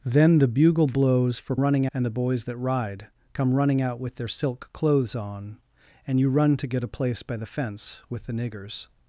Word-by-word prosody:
Then 150 +5 +6
the 135 - +5
bugle 155 +6 +4
blows 125 -2 +2
for 130 - -5
running 140 -1 +3
and 125 -2 -1
the 120 - -2
boys 125 -1 -2
that 120 0 -8
ride 115 -6 -4 0.3
come 130 -2 +1
running 140 -1 +3
out 125 -1 -3
with 125 0 -8
their 120 -2 -7
silk 125 +4 -4
clothes 140 -7 +1
on 100 0 -9 0.5
and 130 -1 +1
you 135 0 +3
run 150 +1 +4
to 140 - -5
get 125 0 -3
a - - -3
place 125 -8 -3
by 120 - -7
the 110 0 -8
fence 110 -8 -7
with 120 -3 -9
the 125 - -7
niggers. 110 -3 -7
125 Hz, 210 wpm, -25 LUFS, 120-135 Hz, 0.5 s, Then